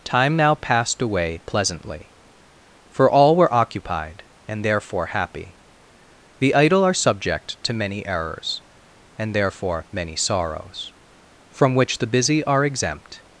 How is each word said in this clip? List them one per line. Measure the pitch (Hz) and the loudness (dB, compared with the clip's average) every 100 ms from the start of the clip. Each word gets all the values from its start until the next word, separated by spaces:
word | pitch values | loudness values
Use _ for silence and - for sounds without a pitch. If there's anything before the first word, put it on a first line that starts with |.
Time | - 123 135 | 0 2 2
now | 160 151 | 4 2
passed | 151 - 117 120 - | 2 2 0 0 -2
away | 120 98 82 85 | -2 0 -2 -4
pleasantly, | - 107 95 82 - 80 - - - - - - _ - - | -4 -2 -2 -6 -10 -14 -14 -20 -20 -20 -20 -20 _ -20 -10
for | - 135 | 2 4
all | 139 143 | 6 6
were | 170 131 | 6 4
occupied, | 120 113 101 - 85 78 82 - - - | 4 0 -4 -6 -6 -8 -14 -20 -18 -10
and | 107 | -4
therefore | 107 104 - 95 82 | 0 0 -2 -4 -4
happy: | 104 90 80 87 - - - - _ - - - - | -4 -4 -8 -14 -20 -20 -20 -20 _ -20 -20 -20 -2
the | 131 | 2
idle | 139 151 190 | 4 4 4
are | 185 | 2
subject | 185 135 101 92 78 - - | 2 0 0 -2 -4 -6 -10
to | - | -6
many | 117 101 101 101 | -4 -4 -6 -6
errors, | 87 80 - - - - - - - - - | -4 -6 -8 -8 -10 -12 -20 -20 -20 -18 -8
and | 110 | -4
therefore | 104 98 - 95 82 - | 0 -2 -2 -4 -4 -6
many | 95 82 | -8 -6
sorrows, | 80 - 98 82 80 95 - - - - - - - - | -4 -2 -2 -2 -6 -12 -14 -16 -18 -20 -20 -20 -20 -20
from | - 135 | 0 2
which | 127 127 - | 4 0 -2
the | 117 | 0
busy | 123 135 156 | 0 2 0
are | 143 139 | 2 0
exempt. | 143 131 90 73 - - - - | 0 -2 -6 -6 -14 -20 -20 -20